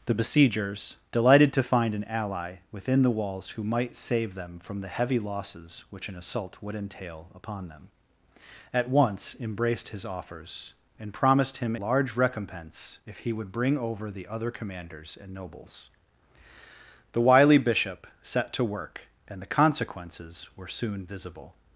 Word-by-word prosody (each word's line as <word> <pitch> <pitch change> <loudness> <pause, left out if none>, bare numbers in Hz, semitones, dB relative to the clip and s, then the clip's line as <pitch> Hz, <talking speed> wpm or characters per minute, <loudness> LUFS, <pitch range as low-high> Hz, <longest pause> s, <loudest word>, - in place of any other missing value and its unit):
The 120 - +2
besiegers, 110 -4 +3 0.2
delighted 135 +4 +8
to 135 - +3
find 120 -3 +2
an 105 0 -6
ally 100 -6 -4 0.2
within 130 +6 +2
the 125 - +5
walls 100 -4 -4
who 110 - -7
might 120 +3 -2
save 115 -4 -1
them 90 -2 -11
from 100 +3 -8
the 95 - -8
heavy 120 +6 0
losses 100 -5 -7
which 95 +1 -8
an 95 - -11
assault 95 +2 -5
would 105 0 -9
entail 95 -6 -10
upon 95 -1 -10
them, 80 -3 -20 0.8
at 125 0 +1
once 130 -8 +2
embraced 120 0 -2
his 100 -3 -7
offers, 90 -3 -9 0.3
and 105 -2 -10
promised 135 +1 +4
him 115 -3 -2
large 125 +2 0
recompense 100 -10 -3
if - - -15
he 115 - -3
would 110 -4 -8
bring 130 +6 +1
over 115 -3 -5
the 95 -3 -11
other 115 +3 -5
commanders 85 -8 -10
and 95 -1 -14
nobles. 95 -1 -12 1.2
The 120 - +1
wily 135 +4 +9
bishop 120 -6 0
set - - -2
to - - +1
work, - - -7 0.2
and 100 -3 -11
the 95 - -12
consequences 90 - 0
were 95 -1 -14
soon 100 -4 -4
visible. 90 -2 -11
105 Hz, 155 wpm, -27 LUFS, 95-120 Hz, 1.2 s, wily